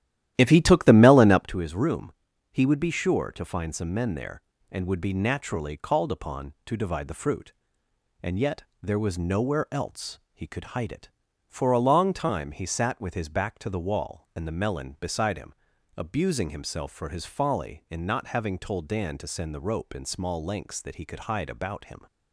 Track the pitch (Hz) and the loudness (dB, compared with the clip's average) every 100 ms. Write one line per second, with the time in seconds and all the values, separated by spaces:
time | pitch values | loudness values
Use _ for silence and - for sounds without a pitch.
0 | _ _ _ - 123 160 - 180 - 110 | _ _ _ 2 8 8 8 6 10 12
1 | 120 139 107 92 - 95 82 85 160 85 | 12 12 10 8 4 -6 -6 -2 -2 -2
2 | - _ _ _ _ - 131 147 170 - | -8 _ _ _ _ 0 2 2 0 -2
3 | 185 127 60 - 87 90 80 - 85 101 | 0 0 -2 -8 -6 -4 -4 -6 -4 -2
4 | 120 78 50 - _ _ _ 95 90 92 | -2 -4 -8 -14 _ _ _ -6 -4 -2
5 | 98 95 107 139 - 92 73 76 - 151 | -2 0 0 -2 -4 -6 -6 -10 -2 0
6 | 170 80 78 69 69 - - 110 101 78 | 0 -6 -8 -10 -10 -16 -10 -6 -4 -4
7 | 71 76 147 120 - _ _ _ _ _ | -6 -6 -4 -4 -8 _ _ _ _ _
8 | _ _ - 92 143 - - _ 92 104 | _ _ -6 -2 -2 -4 -14 _ -4 -2
9 | 107 87 85 98 127 147 - 143 - - | -2 -2 -2 0 0 -2 -2 -4 -6 -8
10 | - - _ _ 82 - - 131 110 - | -14 -14 _ _ -10 -10 -8 -6 -6 -10
11 | - _ _ _ _ - 131 123 127 156 | -18 _ _ _ _ -2 2 4 6 4
12 | 190 180 165 92 71 73 92 - 120 - | 4 -2 -2 -4 -6 -8 -6 -2 -2 -4
13 | 95 92 78 85 104 _ - 92 87 104 | -8 -6 -4 -4 -4 _ -8 -6 -2 -4
14 | - - _ - 80 82 107 85 65 71 | -4 -12 _ -10 -6 -2 -2 -2 -8 -10
15 | 87 - 107 82 - _ _ _ _ - | -8 -2 -2 -2 -12 _ _ _ _ -12
16 | 82 135 190 139 80 73 69 82 69 - | -6 -2 -2 -2 -4 -6 -8 -8 -10 -10
17 | 78 87 - - 143 113 58 80 _ 82 | -10 -8 -10 -4 -2 -2 -6 -14 _ -8
18 | 87 120 - 120 107 90 - 95 76 107 | -4 -6 -4 -4 -4 -6 -6 -6 -4 -4
19 | 90 71 73 - 80 76 85 107 - 67 | -4 -8 -10 -8 -6 -6 -4 -6 -6 -12
20 | 65 - 90 85 78 101 - - 69 - | -10 -6 -6 -4 -6 -8 -8 -12 -12 -12
21 | 80 82 - - 73 58 92 101 - - | -12 -12 -8 -6 -6 -8 -8 -10 -14 -20
22 | - _ _ | -20 _ _